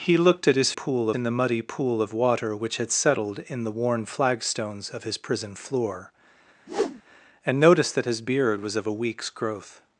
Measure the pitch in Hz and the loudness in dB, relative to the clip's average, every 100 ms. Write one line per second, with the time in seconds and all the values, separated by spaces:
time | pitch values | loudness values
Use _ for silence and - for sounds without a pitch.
0 | - 170 175 175 - 131 131 - - 127 | 4 6 6 6 4 4 2 -2 -4 0
1 | 110 123 120 123 127 117 110 - 131 113 | 0 0 0 0 0 0 -4 -2 0 2
2 | 104 113 123 117 113 104 113 - 113 - | 0 2 2 2 0 -4 -4 -4 -2 2
3 | 151 135 104 101 - 127 113 107 120 117 | 2 2 -2 -6 -8 -6 -4 -2 0 0
4 | 107 - 131 123 - - 107 104 98 117 | -4 0 0 2 -2 -4 -6 -8 -10 -10
5 | 113 - - 117 104 98 - 131 110 90 | -8 -8 -4 -4 -4 -12 -4 -2 -2 -4
6 | 92 _ _ _ _ _ - 370 359 269 | -14 _ _ _ _ _ -10 -4 -2 -4
7 | _ - - _ - 135 156 170 139 - | _ -20 -20 _ -2 6 6 6 2 -2
8 | 123 113 113 131 127 104 104 107 104 104 | -2 -4 -2 0 2 0 -2 -4 -2 -2
9 | 120 110 - - 113 104 - - _ | -4 -4 -10 -6 -4 -4 -12 -20 _